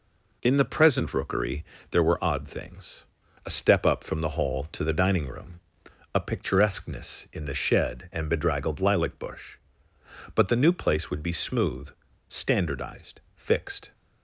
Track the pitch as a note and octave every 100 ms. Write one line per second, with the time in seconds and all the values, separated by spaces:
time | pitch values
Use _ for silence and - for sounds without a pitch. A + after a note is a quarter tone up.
0 | _ _ _ _ B2 C#3 C3+ - D#3 B2+
1 | D#2+ C#2 C2+ A1+ A#1+ C#2+ - - - F2+
2 | E2 E2 F2 C#2 C#2 - G1+ - - -
3 | - _ _ _ - - - G2 E2+ D2
4 | - D#2 D#2+ D2 C#2 C2 C#2 - D#2+ D#2+
5 | F#2+ F#2+ C#2 G#1+ - F2 _ _ - _
6 | _ F#2+ - A2 - F#2+ G#2 - - B1
7 | - - - E2 D2 - - G#2+ C2 B1
8 | - - D#2 D#2 D#2+ D2 D#2 D2 G2 F#2+
9 | E2 - - - - - _ _ _ _
10 | _ - - - G2+ A#2+ D3+ F3+ - D#2
11 | - D#2 D#2+ F2 - B2+ F2+ C2 C#2+ _
12 | _ _ _ - - A#2 E2+ C2 A#1+ -
13 | - - _ _ - F#2+ - - - _
14 | _ _